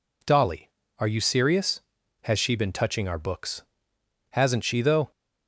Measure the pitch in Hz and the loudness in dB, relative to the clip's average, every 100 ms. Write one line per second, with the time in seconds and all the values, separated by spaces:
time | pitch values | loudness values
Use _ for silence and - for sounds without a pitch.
0 | _ _ - 147 110 80 _ _ _ _ | _ _ 2 2 2 -2 _ _ _ _
1 | 110 107 - 127 131 185 190 - _ _ | -2 0 0 2 2 2 -2 -6 _ _
2 | _ _ - 107 - 110 101 - 113 - | _ _ -2 0 0 -2 -2 -2 -2 -2
3 | 95 85 90 90 - - _ _ _ _ | -4 -4 -6 -6 -8 -12 _ _ _ _
4 | _ _ _ - 135 120 - 120 127 156 | _ _ _ 0 2 0 -2 0 2 2
5 | 147 _ _ _ | -2 _ _ _